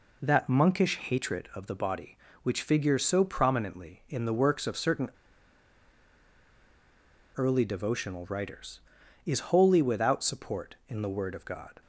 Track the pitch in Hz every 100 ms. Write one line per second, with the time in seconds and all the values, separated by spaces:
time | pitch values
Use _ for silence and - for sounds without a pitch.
0 | _ _ 139 147 - 131 170 180 180 -
1 | - 127 - 90 - 101 95 98 95 92
2 | - _ - - 127 - - 151 147 135
3 | - 180 190 - 131 131 101 87 82 92
4 | - 135 117 113 139 147 - - - 147
5 | 127 _ _ _ _ _ _ _ _ _
6 | _ _ _ _ _ _ _ _ _ _
7 | _ _ _ - 131 131 107 95 101 120
8 | 101 90 87 98 101 - - - _ _
9 | - _ - 131 - 175 190 185 131 107
10 | 113 143 - - - 101 82 - _ 110
11 | 104 98 95 87 - 87 - -